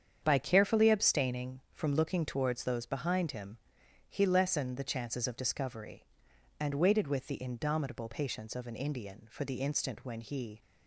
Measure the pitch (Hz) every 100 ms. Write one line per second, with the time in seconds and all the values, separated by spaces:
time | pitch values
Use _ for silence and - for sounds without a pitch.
0 | _ _ - 139 - 190 202 220 220 214
1 | - - 127 123 127 127 _ - 151 143
2 | 160 180 156 143 127 123 - 120 - 131
3 | 160 185 170 110 98 113 _ _ _ -
4 | _ - 196 180 185 156 127 127 135 135
5 | 120 127 120 117 127 - 131 117 104 101
6 | _ _ _ - _ _ 147 143 180 214
7 | 147 139 - 139 127 120 147 156 135 123
8 | 113 - 139 - 110 127 120 110 143 131
9 | 101 98 113 - 131 123 139 143 - 107
10 | 131 113 110 143 117 107 _ _